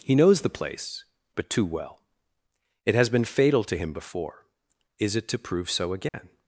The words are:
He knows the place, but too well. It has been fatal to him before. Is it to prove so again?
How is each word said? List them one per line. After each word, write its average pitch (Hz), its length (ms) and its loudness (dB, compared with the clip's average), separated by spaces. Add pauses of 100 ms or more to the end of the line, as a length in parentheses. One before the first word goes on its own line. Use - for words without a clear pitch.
He 135 120 2
knows 175 260 6
the - 80 -2
place, - 560 -10 (300)
but - 140 -6
too 113 160 0
well. 80 360 -8 (840)
It 104 100 2
has 120 140 4
been 117 160 2
fatal 135 400 4
to 90 120 -4
him 82 180 -6
before. - 520 -10 (520)
Is 104 180 -2
it 110 140 -4
to 120 100 -4
prove 87 300 -4
so 90 240 -2
again? - 360 -8 (180)